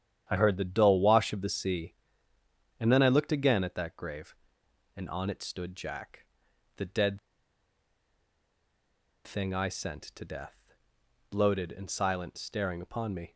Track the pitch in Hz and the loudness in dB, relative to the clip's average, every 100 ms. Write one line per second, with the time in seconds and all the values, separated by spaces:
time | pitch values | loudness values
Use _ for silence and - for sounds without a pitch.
0 | _ _ _ 95 107 95 92 95 104 95 | _ _ _ 2 2 2 -2 6 6 8
1 | 101 113 - 101 98 - 98 87 80 _ | 8 6 4 -6 -6 -4 -4 -4 -6 _
2 | _ _ _ _ _ _ _ _ 117 131 | _ _ _ _ _ _ _ _ 4 6
3 | 135 135 - 147 135 107 90 - 82 - | 6 4 0 0 2 2 0 -4 -8 -8
4 | 85 73 - _ _ _ _ _ _ - | -10 -10 -14 _ _ _ _ _ _ -10
5 | 92 87 95 - - - 90 90 78 71 | -6 -4 -4 -4 -8 -8 -10 -8 -8 -8
6 | - - _ _ _ _ _ _ 95 - | -12 -20 _ _ _ _ _ _ -6 0
7 | 101 101 _ _ _ _ _ _ _ _ | 0 -2 _ _ _ _ _ _ _ _
8 | _ _ _ _ _ _ _ _ _ _ | _ _ _ _ _ _ _ _ _ _
9 | _ _ - 104 95 92 95 - 92 71 | _ _ -10 -4 -2 -2 -4 -4 -8 -10
10 | - - 85 73 69 _ _ _ _ _ | -14 -16 -12 -10 -12 _ _ _ _ _
11 | _ _ _ 101 104 95 85 - 92 - | _ _ _ 2 2 2 -4 -8 -10 -2
12 | 95 92 87 - - 110 98 87 87 117 | 0 0 -6 -12 -8 -4 -4 -4 -8 -6
13 | 110 92 85 | -6 -6 -8